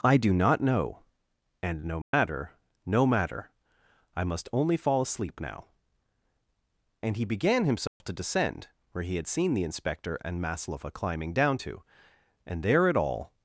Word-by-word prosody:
I 130 +2 +8
do 110 -7 +3
not 90 +1 +5
know, 130 -2 +1 0.6
and 85 -3 -4
no 80 0 -4
matter, 80 - 0 0.3
no 110 +8 +5
matter, 115 - +1 0.6
I 90 - -2
must 85 -1 -3
only 150 +7 +3
fall 140 -4 +2
asleep 130 - -4
now." - - -9 1.4
And 110 -1 -1
he 115 - -1
began 195 - +2
himself 115 - -1
to - - -6
descend - - -1 0.2
where 90 - -5
he 90 +1 -3
had 85 -3 -4
seen 175 +2 +1
the 95 - +1
inspector 80 - -4
and 85 +1 -5
Maslova 80 -1 -5
climbing 80 0 -4
down 140 +4 +4
to, - - -9 0.6
and 85 -3 -6
there 175 - +6
it - - +2
all - - -1
105 Hz, 160 wpm, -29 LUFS, 85-135 Hz, 1.4 s, I